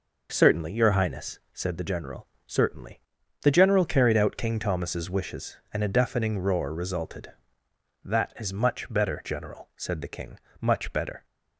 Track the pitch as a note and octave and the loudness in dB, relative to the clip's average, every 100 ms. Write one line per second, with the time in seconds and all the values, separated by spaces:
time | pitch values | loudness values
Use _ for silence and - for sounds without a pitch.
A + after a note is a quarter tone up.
0 | _ _ _ - D#3+ D#2+ D#2+ G#2+ A2+ F#2+ | _ _ _ 6 6 6 -2 2 4 4
1 | F2+ C#2 - - _ - F2+ E2+ F2 F2 | 2 -2 -12 -14 _ -6 -4 -4 -4 -4
2 | C#2 C2+ - _ _ - A#2+ - A#1 - | -6 -10 -14 _ _ 0 0 -2 -16 -18
3 | _ _ _ _ D3 D3+ F#3+ G3 E3+ C#3 | _ _ _ _ 4 6 6 4 4 4
4 | B2 A2 G#2 - A2+ A2+ G#2 F2+ F2+ F2 | 4 4 2 0 -2 -2 -2 -2 -2 -4
5 | E2+ F#2+ - D2+ - - _ G#2+ G#2 A#2 | -2 -4 -4 -10 -12 -16 _ -4 0 0
6 | B2 B2 A2 G#2 F#2+ F2+ D2 D#2+ F2+ F2 | 0 -2 -2 -2 0 0 -2 -4 -4 -4
7 | D#2+ - - _ _ _ _ _ _ _ | -6 -10 -16 _ _ _ _ _ _ _
8 | - A2+ G2 - G#2 G2 B2 - - G#2 | -4 -2 -2 -6 -8 0 -2 -2 -4 -2
9 | G2 D2 - D2 D2 - - _ - E2+ | 0 -2 -6 -6 -8 -14 -18 _ -6 -6
10 | C#2+ - A#1 - _ _ A#2 A2+ - D2+ | -6 -10 -12 -14 _ _ -2 -2 -2 -4
11 | E2 - _ _ _ | -6 -10 _ _ _